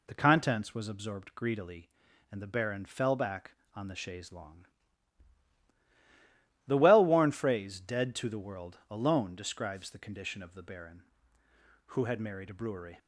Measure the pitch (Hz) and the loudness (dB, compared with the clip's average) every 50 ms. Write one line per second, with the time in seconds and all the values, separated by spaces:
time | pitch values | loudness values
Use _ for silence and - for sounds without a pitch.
0 | _ - - - - 147 156 160 - 143 120 110 101 - - 117 107 104 104 98 | _ -14 -8 4 6 6 6 6 4 0 0 -2 -4 -6 -6 -6 -6 -6 -8 -8
1 | 104 110 101 98 95 - _ - 120 117 113 104 92 87 87 85 85 _ _ _ | -8 -8 -8 -8 -12 -14 _ -4 -2 -2 -2 -2 -6 -12 -14 -16 -18 _ _ _
2 | _ _ _ _ _ _ 104 101 101 101 101 120 110 107 101 98 95 - - - | _ _ _ _ _ _ -12 -10 -10 -6 -4 -2 -2 -2 -4 -6 -10 -12 -4 -2
3 | 135 135 135 123 127 101 95 92 _ - _ _ _ _ _ 107 98 95 90 - | 2 2 2 2 0 -4 -4 -8 _ -18 _ _ _ _ _ -12 -10 -10 -10 -10
4 | - 98 90 90 85 - 92 87 82 76 80 85 90 _ _ _ _ _ _ _ | -10 -10 -10 -12 -14 -14 -16 -18 -18 -18 -20 -20 -20 _ _ _ _ _ _ _
5 | _ _ _ _ - - _ _ _ _ _ _ _ _ _ _ _ _ _ _ | _ _ _ _ -20 -20 _ _ _ _ _ _ _ _ _ _ _ _ _ _
6 | _ _ _ _ - _ _ _ _ _ _ _ _ - 139 139 147 175 208 226 | _ _ _ _ -20 _ _ _ _ _ _ _ _ 0 4 8 10 10 10 10
7 | 190 165 160 165 156 147 - - - 139 123 107 98 98 95 92 92 - 123 123 | 10 8 6 6 6 4 2 2 2 2 2 2 -2 -8 -12 -14 -8 -4 -2 -2
8 | 127 127 120 - - 117 107 107 95 101 98 92 87 87 87 - _ _ 104 107 | -2 -2 -2 -6 -6 -4 -6 -6 -8 -10 -10 -10 -10 -12 -14 -18 _ _ -6 0
9 | 120 151 165 143 107 90 87 90 101 - - - 117 101 98 98 92 - - 104 | 2 4 4 2 2 -2 -8 -10 -10 -10 -6 -6 -6 -6 -6 -8 -12 -14 -16 -14
10 | - 107 101 98 95 - - 104 92 87 90 95 87 - 95 87 85 82 85 85 | -12 -12 -12 -8 -8 -10 -10 -10 -14 -14 -16 -18 -14 -14 -14 -14 -14 -16 -18 -20
11 | _ _ _ _ _ _ _ _ _ _ _ _ _ _ _ _ _ _ - 131 | _ _ _ _ _ _ _ _ _ _ _ _ _ _ _ _ _ _ -2 -2
12 | 123 117 120 107 110 107 98 95 95 92 101 92 117 113 101 90 87 85 85 - | -2 -2 -2 -4 -4 -8 -8 -10 -12 -14 -10 -8 -6 -6 -6 -8 -10 -12 -16 -18
13 | _ | _